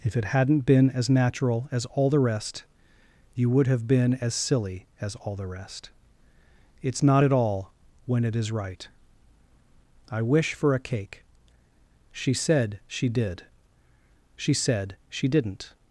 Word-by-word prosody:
If 115 0 -2
it 120 - -1
hadn't 140 +2 +3
been 135 0 +6
as 125 -1 -3
natural 125 -1 +2
as 125 -2 -2
all 135 +2 +1
the 150 +1 +4
rest 110 -5 -2 0.8
you 120 0 +2
would 135 +1 +4
have 120 -4 0
been 125 -1 +3
as 120 -1 -3
silly 100 -9 -1
as 105 -1 -7
all 105 - -9
the 100 -1 -9
rest. 95 +1 -12 0.9
It's 125 -3 -4
not 140 0 +6
at 140 -1 +5
all 105 -8 +1 0.4
when 120 -1 +1
it 115 -1 -2
is 110 -2 -2
right. 100 -5 -7 1.2
I 110 +1 -3
wish 150 +7 +2
for 145 -2 +2
a 130 - +1
cake. 110 -6 -8 0.9
She 135 - -2
said 120 - +1
she 130 - -2
did. 115 -7 -3 0.9
She 145 - 0
said 100 -10 -1 0.2
she 140 - -2
didn't. 125 -9 -2
125 Hz, 155 wpm, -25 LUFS, 110-135 Hz, 1.2 s, been